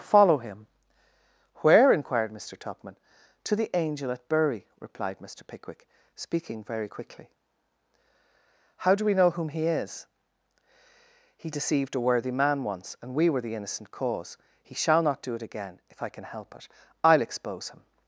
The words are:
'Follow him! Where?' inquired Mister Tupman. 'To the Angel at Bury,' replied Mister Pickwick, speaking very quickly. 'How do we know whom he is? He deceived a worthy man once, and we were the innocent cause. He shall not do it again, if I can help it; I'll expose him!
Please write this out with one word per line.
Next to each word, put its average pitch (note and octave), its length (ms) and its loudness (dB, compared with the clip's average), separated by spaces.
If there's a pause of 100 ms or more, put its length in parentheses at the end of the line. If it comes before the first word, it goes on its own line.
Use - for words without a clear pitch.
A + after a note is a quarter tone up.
'Follow F#3+ 380 6
him! G#2+ 260 -12 (920)
Where?' A3 360 8
inquired B2 380 0
Mister G#2+ 240 -14
Tupman. G2 420 -12 (460)
'To - 120 0
the G#3+ 200 -2
Angel D3+ 360 -2
at B2+ 160 -8
Bury,' D3+ 380 2 (140)
replied - 420 -8
Mister - 220 -16
Pickwick, - 440 -14 (280)
speaking A#2+ 480 -6
very A2 260 -4
quickly. - 400 -14 (1500)
'How F#3+ 180 4
do G3+ 80 -4
we G#3 100 2
know F#3 180 6
whom D#3+ 180 -4
he D#3 180 -2
is? C#3 400 -4 (1300)
He - 140 -10
deceived C#3+ 460 -2
a B2+ 60 0
worthy B2 300 2
man C#3 320 0
once, G2 380 -6
and B2+ 120 -12
we E3 160 2
were C3+ 120 0
the A2+ 140 -6
innocent G#2 360 -10
cause. A2+ 460 -6 (260)
He - 100 -18
shall D#3+ 280 2
not D3 200 0
do A#2+ 140 -6
it A2+ 80 -8
again, G2+ 460 -10
if - 120 -16
I A#2 60 -6
can G#2 160 -12
help - 320 -14
it; - 140 -18 (340)
I'll D#3+ 180 6
expose - 500 -6
him! - 120 -20 (240)